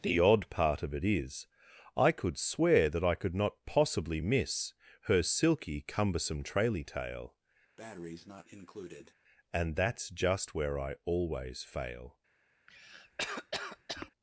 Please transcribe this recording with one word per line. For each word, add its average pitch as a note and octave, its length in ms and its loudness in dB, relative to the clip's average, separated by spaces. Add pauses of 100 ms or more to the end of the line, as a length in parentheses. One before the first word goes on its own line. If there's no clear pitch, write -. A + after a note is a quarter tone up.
The E2+ 180 2
odd G2+ 300 8
part D#2 320 2
of D2 120 -4
it D2 100 -4
is, E2+ 420 0 (500)
I D3 160 4
could F#2 260 -4
swear D3 520 4
that E2 140 0
I F2 120 4
could E2+ 200 -4
not G2+ 300 -2
possibly E2 560 0
miss G#2 520 -2 (280)
Her G2 200 4
silky, G2 600 0
cumbersome, E2 600 -2
traily G2 440 0
tail, B1 520 -10 (2250)
And E2 220 0
that's F#2+ 340 0
just F2+ 460 0
where D2 240 0
I C2+ 160 -4 (100)
always D#2 580 -2
fail. B1 540 -10 (2000)